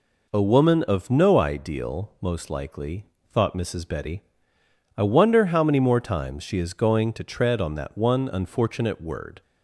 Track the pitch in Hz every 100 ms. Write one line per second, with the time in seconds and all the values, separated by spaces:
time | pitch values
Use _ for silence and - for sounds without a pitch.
0 | _ _ _ 104 101 123 160 165 - 98
1 | - 123 190 160 73 73 76 69 62 73
2 | 107 _ 90 85 - 71 69 - 73 92
3 | - _ _ 123 98 90 87 90 82 78
4 | 73 92 _ _ _ _ _ _ _ -
5 | 104 131 220 226 190 165 156 143 131 120
6 | - 87 65 71 - 95 87 - 110 110
7 | 113 113 - - 120 117 80 76 69 -
8 | 117 127 131 95 92 - 113 - 113 -
9 | 82 67 50 50 _ _